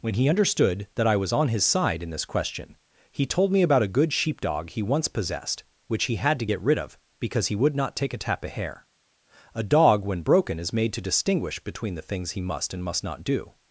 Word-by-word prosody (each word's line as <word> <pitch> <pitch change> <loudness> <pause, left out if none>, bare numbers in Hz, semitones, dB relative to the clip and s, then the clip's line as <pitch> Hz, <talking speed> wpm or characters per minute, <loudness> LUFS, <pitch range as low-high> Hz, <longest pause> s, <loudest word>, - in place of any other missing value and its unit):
When 110 -3 -3
he 130 +5 +3
understood 125 - +3
that 115 - +1
I 110 -2 +4
was 95 -2 -1
on 150 -3 +3
his 105 -6 +3
side 80 +1 +2
in 85 - -8
this 80 - -3
question, - - -5 0.3
he 140 - -1
told 190 +8 +2
me 195 -1 +5
about 145 -8 +5
a 105 - +1
good 145 +9 +2
sheep 155 - 0
dog 80 - -4
he 110 - -5
once 140 +9 +1
possessed 90 -5 -4 0.2
which 110 - 0
he 120 - -2
had 145 +2 +1
to 115 - -3
get 105 -4 -2
rid 145 +9 +3
of - - -7 0.2
because - - -1
he - - -2
would 140 +7 +2
not 140 -1 -2
take 140 -1 -2
a - - -4
tap - - -3
of - - -7
hair! - - -7 0.7
A 115 - -3
dog 105 -4 +6
when 95 -3 -3
broken 130 - +3
is 85 +1 -4
made 115 -1 0
to - - -4
distinguish 160 - 0
between 105 -6 -7
the 80 - -9
things 90 -3 -5
he 95 - -6
must 90 0 -4
and 90 - -6
must 85 -2 -2
not - - -8
do. - - -3
110 Hz, 245 wpm, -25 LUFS, 95-145 Hz, 0.7 s, dog